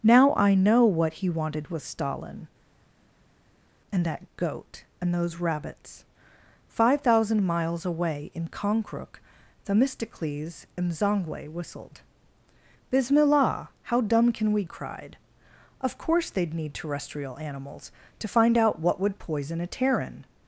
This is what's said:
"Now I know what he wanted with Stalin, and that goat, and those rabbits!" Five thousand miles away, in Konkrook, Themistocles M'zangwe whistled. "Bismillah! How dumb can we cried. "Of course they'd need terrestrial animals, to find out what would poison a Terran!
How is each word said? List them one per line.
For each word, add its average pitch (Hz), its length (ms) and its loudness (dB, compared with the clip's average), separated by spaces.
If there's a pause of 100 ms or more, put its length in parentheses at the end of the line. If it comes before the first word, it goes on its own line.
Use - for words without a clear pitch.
"Now 247 300 8
I 202 220 4
know 208 280 4
what 165 320 2
he 185 140 -4
wanted 156 380 -4
with 160 160 -8
Stalin, 139 640 -8 (1400)
and 180 140 0
that - 320 -8
goat, - 480 -6 (160)
and 175 120 0
those 175 280 -2
rabbits!" 151 640 -6 (600)
Five - 340 2
thousand 220 420 4
miles 170 400 -2
away, 160 500 -2
in 165 140 -6
Konkrook, 202 720 -4 (460)
Themistocles 170 1000 -2 (120)
M'zangwe 170 760 -2
whistled. - 480 -12 (920)
"Bismillah! 269 840 2 (100)
How 240 180 0
dumb 226 320 4
can 214 220 0
we 208 120 0
cried. 147 500 -12 (640)
"Of - 160 -2
course 330 340 0
they'd 170 240 -2
need 156 200 -6
terrestrial 143 640 -8
animals, 139 520 -10 (300)
to 208 80 -6
find 233 300 4
out 220 220 2
what 165 200 0
would 196 180 -2
poison 156 440 -4
a 175 60 -6
Terran! 139 580 -2 (220)